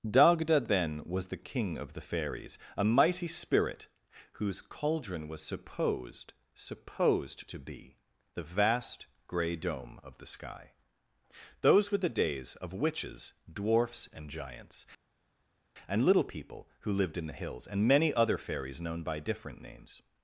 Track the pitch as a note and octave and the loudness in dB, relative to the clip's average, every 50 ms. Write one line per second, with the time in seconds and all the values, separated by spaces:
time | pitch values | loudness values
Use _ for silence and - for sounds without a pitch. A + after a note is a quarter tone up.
0 | - A2 G2+ B2+ C#3+ E3+ F3 D#3+ E3 D3+ D#3+ D3 A#2+ - G#2 F#2 E2+ D#2 D2+ D2+ | -4 4 6 8 8 8 8 4 4 4 4 4 4 4 2 4 4 2 -2 -4
1 | - - F2 F#2+ F#2 - - - - - - C3 A2 F#2 D#2+ B1+ C#2+ C#2+ - E2 | -4 -2 -2 -2 -2 -2 -6 -8 -8 -4 -2 -2 0 0 -2 -4 -6 -6 -8 -12
2 | - - - E2+ D#2 C#2+ B1+ A1+ A1 G#1+ - - - - - - G2+ G#2+ A#2 C3 | -6 -4 -2 -2 -2 -2 -4 -6 -8 -10 -12 -14 -14 -10 -2 2 2 4 6 6
3 | D3 F3 F3 - F3 D#3+ - - - _ C#3+ A2+ E2+ C2 - - - _ _ _ | 6 4 2 -2 -2 -2 -2 -4 0 _ 4 4 4 2 -2 -8 -14 _ _ _
4 | _ _ - - - _ _ - G#2+ G2+ F#2 - - _ - - - D3+ D#3+ D#3+ | _ _ -20 -20 -20 _ _ -4 -2 -2 -2 -4 -8 _ -10 -4 -2 0 0 -2
5 | B2 G#2+ F#2 D#2+ D#2 D2+ D#2+ D#2 - - G2 F2+ - - - - E3 C3 E2+ C2 | -2 -4 -6 -6 -6 -8 -8 -8 -6 -6 -6 -6 -8 -10 -4 0 0 0 0 0
6 | B1 A#1+ A1+ - - - _ _ _ _ _ - - - A2 - _ - - - | -4 -10 -12 -14 -18 -18 _ _ _ _ _ -10 -8 -8 -8 -10 _ -18 -4 2
7 | F#3 D#3+ A#2+ F2 C#2+ C2+ - - - - - D#2 C2+ - D2 - G#2 - _ _ | 4 4 4 4 0 -4 -10 -12 -10 -10 -10 -10 -10 -10 -12 -12 -14 -20 _ _
8 | _ _ _ _ _ _ _ F2+ E2 D#2 E2+ G2 G2+ G#2+ A#2 B2 A#2+ - - - | _ _ _ _ _ _ _ -8 -8 -2 2 4 4 4 4 2 -2 -8 -10 -10
9 | - _ _ _ _ - F2+ F2 E2+ E2+ F2 D#2+ F2 F2+ D#2 C2+ B1 A#1 A1+ A1 | -14 _ _ _ _ -4 -2 0 0 0 -2 -2 -2 -4 -4 -4 -8 -12 -16 -16
10 | - C#2 B1 - - - - - - A#1+ G1+ G1+ - - _ _ _ _ _ _ | -16 -16 -16 -12 -8 -8 -8 -8 -8 -12 -12 -14 -16 -20 _ _ _ _ _ _
11 | _ _ _ _ _ _ - - - - - _ - C3+ E3+ G3+ G3 - G#3 F#3 | _ _ _ _ _ _ -20 -20 -20 -20 -12 _ 6 6 6 6 6 4 -2 0
12 | F3 A2+ A2+ G#2+ F2+ D#2+ C#2+ C2+ C2 - - - F#2 E2+ F2+ G2 C3 D#3+ D3+ - | 0 0 2 2 2 2 0 -2 -6 -8 -8 -8 -8 -8 -4 -2 -2 -2 -2 -2
13 | - B1 A#1 A1+ - - _ _ _ - D#2+ G2 G2+ G#2+ A2+ A#2 A#2+ A#2 - - | -8 -8 -8 -8 -10 -10 _ _ _ -12 -8 -4 0 4 4 4 4 2 -2 -6
14 | - - - - D#2 D2 D2+ D#2+ C#2 C2 B1 A#1 A1+ - - - - - - _ | -6 -6 -8 -12 -10 -8 -8 -8 -8 -8 -10 -14 -16 -16 -16 -16 -16 -18 -20 _
15 | _ _ _ _ _ _ _ _ _ _ _ _ _ _ _ - - - F#2+ A2 | _ _ _ _ _ _ _ _ _ _ _ _ _ _ _ -20 -8 -2 0 2
16 | B2+ E3 G3+ F#3 C3+ - - D#2+ C2 _ A#1 G#1+ G1+ _ _ _ - A2 G2+ G2 | 4 6 6 4 2 0 -4 -10 -10 _ -14 -14 -14 _ _ _ -4 -2 2 2
17 | F#2+ E2 - E2+ D#2+ D#2 D2 D2 F2+ D#2 C2 B1 - - G2+ G2 G#2 A#2+ C3+ D3 | 2 0 0 -6 -6 -6 -6 -6 -6 -6 -6 -8 -8 -4 0 2 4 6 6 6
18 | E3 D#3+ - A#2 A#2 G#2+ G2 E2 - - D#2+ C#2+ C2+ C2+ C2+ C2+ E2+ E2+ E2 E2+ | 4 2 4 4 4 4 2 -2 -2 -4 -4 -4 -4 -6 -6 -6 -6 -4 -4 -4
19 | D#2+ E2 D#2 D#2 D2 A2 G#2+ - - D#2 - - - A#1 A1 A#1 A1+ A1 - - | -4 -4 -6 -4 -4 -4 -4 -4 -6 -12 -12 -12 -14 -16 -16 -16 -18 -18 -20 -20
20 | _ _ _ _ | _ _ _ _